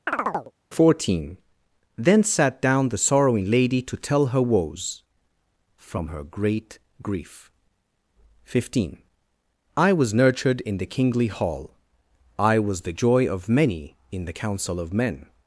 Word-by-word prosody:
Fourteen, 95 - +2 0.6
Then 200 - +6
sat 150 - +2
down 130 0 +3
the - - -5
sorrowing 125 -8 +3
lady 125 +1 +3
to - - -9
tell 145 -3 0
her 130 - +2
woes, 90 -6 -1 0.8
from 80 -2 -8
her 75 -1 -10
great 105 +8 -4 0.2
grief: - - -9 0.9
fifteen. - - -3 0.7
"I 185 +5 +5
was 130 - +1
nurtured 130 +1 +3
in 105 -3 -5
the 95 - -5
kingly 120 +2 0
hall, 105 - -5 0.6
I 110 +2 +4
was 100 -4 -3
the 90 -2 -7
joy 125 +7 +3
of 95 +2 -7
many 115 - +1 0.2
in 90 -3 -8
the 85 - -9
council 100 -2 -5
of 85 0 -8
men. 115 +2 -3
115 Hz, 130 wpm, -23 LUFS, 95-130 Hz, 0.9 s, Then